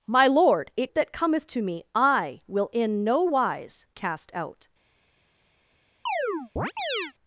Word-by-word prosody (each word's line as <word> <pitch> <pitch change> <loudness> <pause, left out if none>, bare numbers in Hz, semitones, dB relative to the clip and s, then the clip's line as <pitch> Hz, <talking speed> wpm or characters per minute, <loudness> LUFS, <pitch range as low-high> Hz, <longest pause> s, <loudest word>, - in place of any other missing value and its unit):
'My 255 +4 +7
lord, 305 +7 +5
it 255 +1 -2
that 305 - 0
cometh 315 -2 0
to 240 -4 -4
Me, 170 -4 -6
I 270 0 +3
will 200 0 -1
in 215 -3 0
no 250 +10 +2
wise 275 -8 0
cast - - -6
out."' - - -9
255 Hz, 115 wpm, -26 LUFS, 215-295 Hz, -, My